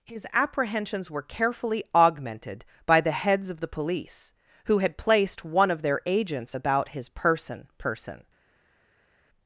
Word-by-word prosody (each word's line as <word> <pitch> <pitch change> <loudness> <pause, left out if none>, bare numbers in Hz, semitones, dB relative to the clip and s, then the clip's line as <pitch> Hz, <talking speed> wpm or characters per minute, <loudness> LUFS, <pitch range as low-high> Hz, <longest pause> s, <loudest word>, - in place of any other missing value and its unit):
His 225 -2 -10
apprehensions 215 - -1
were 145 -1 -5
carefully 225 - -2
augmented 130 -11 +3 0.2
by 165 0 +7
the 160 - 0
heads 195 +3 +1
of 170 -3 -9
the 165 - -4
police, 160 +4 -5 0.3
who 210 -2 +3
had 185 -5 -1
placed 210 -6 +3
one 185 +4 +4
of 165 -3 -3
their 145 -3 0
agents 175 - -2
about 135 +1 0
his 130 -5 -8
person 165 +4 -1
person. - - -5
170 Hz, 140 wpm, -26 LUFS, 150-205 Hz, 0.3 s, by